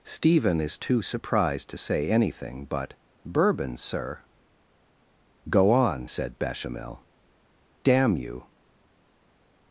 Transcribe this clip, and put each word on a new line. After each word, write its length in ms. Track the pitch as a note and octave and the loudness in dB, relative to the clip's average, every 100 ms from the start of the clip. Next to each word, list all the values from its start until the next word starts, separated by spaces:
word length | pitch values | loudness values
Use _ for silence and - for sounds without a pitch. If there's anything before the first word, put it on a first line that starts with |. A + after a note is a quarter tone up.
Stephen 560 | - - - E3 A2+ E2 | -10 2 4 4 4 2
is 180 | D2+ - | -2 -6
too 240 | - B2 | -2 0
surprised 680 | - A#2 - A2 E2 C#2 - | 0 -8 -2 0 2 -2 -8
to 80 | E2 | -12
say 340 | - D#2+ D2+ | -4 -2 2
anything 560 | A2+ G2 - A#1 B1+ C#2+ | 2 2 -2 -12 -10 -8
but 280 | C#2 C2+ - _ _ F2 | -6 -8 -14 _ _ -4
"Bourbon, 520 | A2+ G3+ B2 C2+ B1 | 0 0 0 -6 -6
sir?" 460 | - E2 B1+ - _ _ _ _ _ _ _ _ _ _ _ _ - | -6 -6 -6 -12 _ _ _ _ _ _ _ _ _ _ _ _ 0
"Go 220 | G2 F#2+ | 4 6
on," 400 | B2+ A#2 C2+ | 4 2 -2
said 340 | B1+ - B1+ B1 | -6 -4 -6 -4
Bechamel. 640 | B1+ B1+ C2+ A#1 A1+ A1+ _ _ _ _ _ _ _ _ | -6 -4 -8 -8 -10 -14 _ _ _ _ _ _ _ _
"Damn 340 | - C3 C3 D#2+ | 4 6 4 2
you!" 300 | A#1+ B1 - _ _ _ _ _ _ _ _ _ _ _ _ | -4 -10 -14 _ _ _ _ _ _ _ _ _ _ _ _